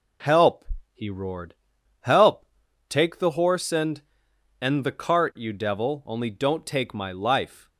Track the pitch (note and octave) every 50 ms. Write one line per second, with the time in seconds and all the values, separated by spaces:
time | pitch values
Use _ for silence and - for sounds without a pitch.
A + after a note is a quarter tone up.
0 | _ _ _ _ - C#3+ D3+ E3+ E3+ C#3+ - _ _ - - - _ _ _ _
1 | A2 G#2 G2 F#2 G2 F#2+ F#2 F2+ F2 E2+ - _ _ _ _ _ _ _ _ _
2 | - A#2+ C#3 F3+ G#3+ F#3 - - _ _ _ _ _ _ _ _ _ _ - C#3
3 | E3 E3+ - - F#3 F3 C#3 E3 F3 F3 F3+ E3+ - - E3+ D#3+ D#3 D#3+ D3+ C#3
4 | _ _ _ _ _ _ _ _ _ _ _ _ B2+ C3 C#3+ D3 A#2+ C3+ - -
5 | - - E3+ E3+ E3 C#3+ _ - A#2 A2 G#2+ F#2 G#2+ G#2 G2+ F#2+ A2+ C3+ D3+ C#3
6 | _ - A2+ A#2 A#2+ A#2 G2+ - C3+ C#3 D#3 D#3+ - - D3 C3+ B2+ - - G#2+
7 | G2 F#2+ F#2 F#2 G2 A#2 C3+ B2 F2+ - - - _ _ _